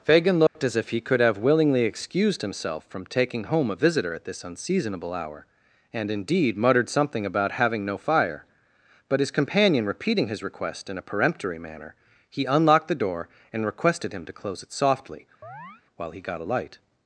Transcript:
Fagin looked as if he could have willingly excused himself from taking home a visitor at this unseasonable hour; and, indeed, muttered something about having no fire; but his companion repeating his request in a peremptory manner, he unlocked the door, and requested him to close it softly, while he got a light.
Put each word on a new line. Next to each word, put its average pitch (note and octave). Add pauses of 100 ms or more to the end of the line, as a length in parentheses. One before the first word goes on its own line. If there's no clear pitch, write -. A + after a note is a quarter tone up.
Fagin E3+
looked -
as A#2+
if A2
he A#2
could B2
have A#2
willingly C#3
excused F3+
himself F2+
from F#2+
taking B2
home C#3
a G2
visitor A2
at E2
this -
unseasonable F2+
hour; D#2+ (480)
and, A2
indeed, G#2+
muttered B2
something C#3+
about G2
having A2+
no G2+
fire; A2 (640)
but C3+
his C#3
companion D#3
repeating D#3
his G2
request F2+
in G2
a F2+
peremptory G#2
manner, D#2 (340)
he C3+
unlocked D#3
the D#3+
door, F#2 (240)
and A2
requested E3
him F2
to -
close F#2+
it -
softly, B2+ (680)
while E2
he G2
got F2
a E2
light. G#2 (260)